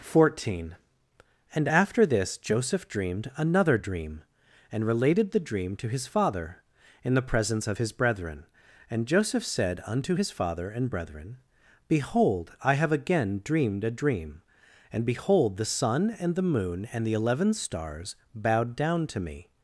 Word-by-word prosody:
Fourteen, 105 - +3 0.8
And 150 -2 +1
after 195 +8 +6
this 95 - 0
Joseph 125 - -1
dreamed 100 +3 -4
another 165 -3 +4
dream 80 -7 -6 0.5
and 110 +1 -2
related 150 - +3
the 215 - +2
dream 100 - -4
to 120 - -6
his 130 +2 -4
father 90 - -1 0.4
in 125 0 +1
the 130 - +4
presence 110 -3 0
of 100 - -2
his 110 0 -2
brethren, 90 - -1 0.4
and 115 0 -2
Joseph 215 +6 +3
said 105 - -1
unto 135 - -1
his 200 +3 0
father 85 - -4
and 120 +3 -3
brethren, 85 +5 -9 0.5
behold 155 - +2
I 135 +1 +4
have 160 +3 +2
again 145 - +1
dreamed 115 -8 0
a 115 - 0
dream, 110 - -3 0.5
and 115 +3 -2
behold 125 - +2
the 110 - -2
sun 175 - +1
and 175 -1 -1
the 190 - 0
moon 100 - -1
and 115 -2 -3
the 110 - 0
eleven 120 - +2
stars 80 - -7 0.2
bowed 115 +2 +1
down 160 +3 0
to 110 - -6
me. 75 -5 -10
115 Hz, 155 wpm, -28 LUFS, 95-160 Hz, 0.8 s, after